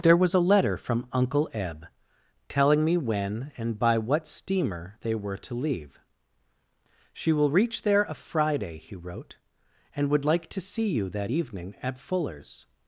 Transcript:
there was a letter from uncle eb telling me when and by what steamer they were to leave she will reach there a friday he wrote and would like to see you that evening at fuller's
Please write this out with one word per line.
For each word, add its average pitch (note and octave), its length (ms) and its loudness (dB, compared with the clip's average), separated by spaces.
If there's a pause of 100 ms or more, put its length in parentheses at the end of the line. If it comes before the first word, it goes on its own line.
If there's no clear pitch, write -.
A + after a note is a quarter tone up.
there E3+ 140 8
was F3 160 4
a F#3 60 6
letter F3 380 4
from B2 360 -2
uncle B2+ 400 2
eb E2+ 320 -6 (640)
telling D3 360 4
me E3 140 2
when A2+ 580 -2
and A2+ 220 -4
by A#2 220 2
what C3 260 0
steamer G2+ 760 -4
they A2+ 120 -2
were G2+ 240 -4
to - 160 -10
leave A#2+ 460 -4 (1120)
she - 180 -2
will D3 200 4
reach A3 320 2
there G3+ 200 2
a E3 120 -6
friday C#3+ 600 -2
he - 180 -14
wrote F2+ 420 -10 (580)
and C#3+ 140 0
would C#3+ 160 2
like E3 240 0
to - 120 -6
see A3 280 -4
you A2 200 0
that G2+ 220 -4
evening A2 540 -4
at B2+ 160 -6
fuller's C#3 680 -6 (220)